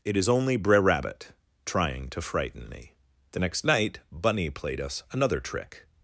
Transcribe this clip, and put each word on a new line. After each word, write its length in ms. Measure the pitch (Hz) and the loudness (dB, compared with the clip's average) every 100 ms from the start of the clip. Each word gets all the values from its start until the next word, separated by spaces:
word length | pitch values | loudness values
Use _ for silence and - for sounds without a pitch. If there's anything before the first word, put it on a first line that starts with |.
It 140 | 107 98 | 0 2
is 100 | 92 | 4
only 300 | 123 131 123 | 2 2 2
Br'er 240 | 92 104 | 6 6
Rabbit 520 | 95 82 53 - - - _ _ | 6 2 -2 -10 -20 -20 _ _
trying 460 | - 98 87 64 65 | -4 0 0 -2 -8
to 120 | - | -8
frighten 460 | - 85 67 - 55 | -4 -2 -4 -8 -14
me. 260 | - - _ _ _ _ | -14 -16 _ _ _ _
The 60 | - | -2
next 280 | 92 - 156 | -2 0 0
night 340 | 131 107 - _ | 2 0 -4 _
Bunny 400 | 78 110 107 80 | 0 0 2 -4
played 300 | 67 73 67 | -4 -6 -6
us 240 | 69 - - | -6 -10 -8
another 300 | 131 135 73 | -2 0 0
trick. 480 | - - - - - _ | -4 -8 -10 -20 -20 _